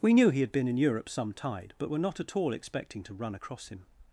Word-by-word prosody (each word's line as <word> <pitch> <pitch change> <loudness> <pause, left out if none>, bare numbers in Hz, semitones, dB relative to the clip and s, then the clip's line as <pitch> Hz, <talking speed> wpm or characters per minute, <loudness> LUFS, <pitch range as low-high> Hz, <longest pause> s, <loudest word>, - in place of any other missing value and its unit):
We 225 +2 +8
knew 240 -5 +10
he 135 - +1
had 130 -6 0
been 135 -2 +2
in 120 0 0
Europe 135 -5 +2
some 115 -5 -4
tide, - - -7
but - - -5
were 150 - 0
not 185 +1 -1
at 175 - -7
all 180 -7 +1
expecting 105 - -7
to 100 +2 -14
run 110 +1 -6
across 120 +5 -11
him. 95 -3 -15
130 Hz, 275 wpm, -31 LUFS, 110-165 Hz, -, knew